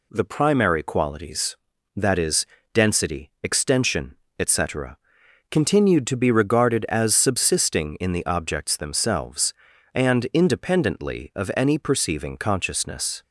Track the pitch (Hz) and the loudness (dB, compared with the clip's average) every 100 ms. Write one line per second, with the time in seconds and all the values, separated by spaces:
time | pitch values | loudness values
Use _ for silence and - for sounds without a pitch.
0 | _ 107 101 - 147 139 101 80 - 95 | _ -4 -4 0 2 4 4 2 0 0
1 | 76 73 73 - - - _ _ _ - | 0 -4 -10 -6 -6 -8 _ _ _ -2
2 | 101 90 80 - - _ _ 113 107 - | 2 2 2 -2 -4 _ _ 2 4 2
3 | 85 71 69 _ 95 - - 131 120 87 | -4 -6 -12 _ -4 -2 2 2 2 -2
4 | 65 - _ - 90 - 78 78 67 67 | -6 -16 _ -6 -2 0 -2 -4 -10 -14
5 | _ _ _ _ _ 156 143 202 202 165 | _ _ _ _ _ 0 4 4 6 4
6 | 117 127 123 113 101 117 123 117 - 113 | 2 0 4 4 4 4 2 0 -2 0
7 | 110 - - 120 - 185 - 92 76 - | 2 2 2 0 0 0 0 -2 -4 -4
8 | 92 87 - 87 82 76 - - 76 71 | -2 -2 -2 -4 -2 -6 -4 -6 -4 -4
9 | 117 92 62 65 - - _ _ _ - | -2 -2 -4 -4 -4 -4 _ _ _ -2
10 | 131 123 113 160 175 120 - 185 117 71 | 2 2 0 2 2 2 0 0 0 -2
11 | 71 60 - - 92 - 135 151 - 135 | -8 -8 -10 -8 -4 0 0 0 0 -2
12 | - 76 71 67 110 95 - - - - | 0 -4 -6 -6 -2 -2 -2 -6 -8 -6
13 | - - _ | -8 -8 _